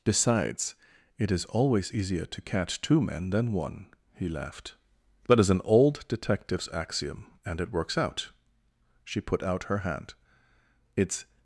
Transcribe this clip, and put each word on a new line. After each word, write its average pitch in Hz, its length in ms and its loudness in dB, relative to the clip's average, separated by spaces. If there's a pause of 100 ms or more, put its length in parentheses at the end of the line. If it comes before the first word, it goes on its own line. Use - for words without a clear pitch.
Besides, 104 720 0 (420)
it 101 140 0
is 87 140 0
always 117 480 2
easier 95 320 -2
to - 160 -12
catch - 400 -4
two 151 200 4
men 85 280 -4
than 110 240 0
one," 87 340 -4 (280)
he 92 120 -4
laughed. - 460 -8 (540)
"That 120 120 8
is 98 120 6
an 92 120 4
old 135 440 4
detective's - 680 -4
axiom - 540 -6 (180)
and 85 160 -4
it 87 100 -4
works 85 280 -2
out." - 320 -4 (720)
She - 180 -4
put - 220 -4
out 92 220 -4
her 101 140 -2
hand. 92 360 -6 (800)
"It's - 320 -2 (180)